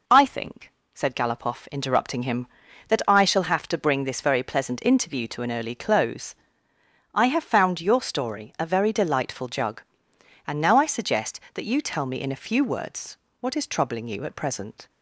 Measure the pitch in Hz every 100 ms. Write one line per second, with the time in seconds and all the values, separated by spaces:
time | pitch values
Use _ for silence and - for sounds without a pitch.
0 | _ 254 277 - - - - _ _ -
1 | 139 123 120 117 123 117 - 143 135 123
2 | - 127 127 123 123 _ _ - - 220
3 | - 202 190 196 175 165 - 165 151 139
4 | 135 123 147 131 - 143 135 123 - 254
5 | - 135 117 - 120 117 113 117 - 208
6 | 117 - - - _ _ _ _ _ _
7 | _ - 254 311 - 214 185 170 170 247
8 | - - 120 107 110 - 160 185 208 220
9 | 175 147 - - 123 - 113 110 - _
10 | _ _ _ _ - 147 160 247 311 -
11 | 190 110 110 - - - - 269 - 160
12 | 131 131 135 135 - 233 254 117 - -
13 | - - _ _ 254 302 - - 131 113
14 | 117 98 - - 143 120 101 - - _